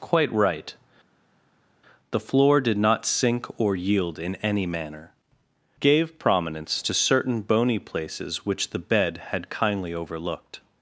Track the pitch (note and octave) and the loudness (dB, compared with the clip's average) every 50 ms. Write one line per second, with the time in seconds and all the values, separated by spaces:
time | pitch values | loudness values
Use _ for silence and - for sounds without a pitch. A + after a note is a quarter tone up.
0 | - - - E3 D#3 A#2 - G#2+ G#2 F#2+ E2 D2+ - - - _ _ _ _ _ | 0 2 2 2 2 2 2 2 2 2 2 -2 -8 -14 -18 _ _ _ _ _
1 | _ _ _ _ _ _ _ _ _ _ _ _ _ _ _ _ _ - - _ | _ _ _ _ _ _ _ _ _ _ _ _ _ _ _ _ _ -20 -20 _
2 | _ _ - A2 - - - C3+ C#3 C#3+ C#3+ D3 B2+ A#2+ G#2+ G2+ G#2 G#2+ A2 - | _ _ -4 -4 -2 2 4 4 6 6 6 4 4 2 2 4 4 4 4 2
3 | - - - - - A#2+ A#2+ A#2+ - - - - A2+ G#2 G2 F#2 F2+ G2 G#2 G2 | 0 -4 -2 0 2 2 0 0 -4 -10 -4 -2 0 0 0 0 0 0 2 2
4 | F2+ F2 D#2+ D#2+ E2 F2+ F#2+ - - G#2+ G#2 G#2 F#2+ F2 E2+ E2 D#2 D2+ D2+ D#2 | 0 -2 -4 -6 -6 -6 -4 -2 -2 -2 0 0 -2 -2 -4 -6 -6 -8 -10 -14
5 | D#2+ - _ _ _ _ _ _ _ _ _ _ _ _ _ _ - C#3+ D3 D#3 | -16 -20 _ _ _ _ _ _ _ _ _ _ _ _ _ _ 2 2 4 4
6 | E3 D#3+ - _ - A#2+ G2 F#2 E2+ D#2+ D#2 D#2+ D#2+ - - - - - - - | 0 -2 -8 _ 2 4 4 4 2 -2 -6 -8 -6 -6 -8 -6 -4 -4 -2 -2
7 | - - C3+ C3 - C3 A#2+ A2+ G#2 - A2+ A2+ A#2+ B2+ A#2 G2+ - - - E2+ | 2 2 2 2 2 0 -2 -2 0 0 2 2 2 2 0 -2 -4 -4 -6 -6
8 | D#2+ D#2 - - - E2 E2 - - G2+ F#2+ - - - - F#2+ F2 _ A2+ G#2+ | -6 -6 -8 -8 -8 -8 -8 -6 -4 -4 -2 -2 -4 -6 -6 -8 -2 _ 2 2
9 | F#2+ E2+ E2 - - - - F#2 - _ - - A2+ G#2+ G2+ G2 F#2 E2+ E2+ E2+ | 2 0 -2 -6 -8 -6 -6 -6 -6 _ -4 -2 0 0 0 -2 -4 -4 -6 -6
10 | E2+ - E2 D#2+ E2+ F2 D#2+ - _ _ - - _ _ _ _ | -6 -6 -8 -6 -4 -6 -6 -6 _ _ -20 -20 _ _ _ _